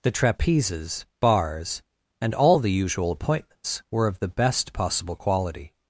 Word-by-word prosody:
The - - +2
trapezes, 90 - 0
bars, 80 +2 +1 0.4
and 115 0 -1
all 165 +8 +7
the 105 -8 0
usual 95 -2 0
appointments 155 - -4
were 115 0 +1
of 95 -4 -3
the 100 - -3
best 120 +7 +1
possible 85 0 -2
quality. 95 -3 -3
95 Hz, 145 wpm, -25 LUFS, 85-120 Hz, 0.4 s, all